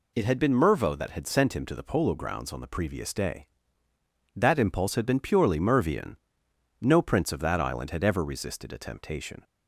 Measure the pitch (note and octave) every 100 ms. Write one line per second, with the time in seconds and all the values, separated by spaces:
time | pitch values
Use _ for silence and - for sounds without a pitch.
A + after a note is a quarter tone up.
0 | _ - G#2+ B2+ D3 B2 F3+ G3 F2+ C#2+
1 | - - D2 - C#3 C#2+ C2+ - - D3+
2 | C#3 D2 B1+ G1+ A#1+ C2 B1 - D#2+ C2+
3 | - - F#2+ - - _ _ _ _ _
4 | _ _ _ - A#2+ D#3 G#2 - F#2+ -
5 | A#2 C3 - G3+ C#3 D#2 F#2+ C3 E2 B1+
6 | G1+ - _ _ _ _ _ _ A#2+ E3
7 | - G#2 D#2+ C#2+ D#2 F2 C2 B1 C2 E2
8 | G2+ F#2 D2 C2+ C#2 - - - - -
9 | - D2+ - - _ _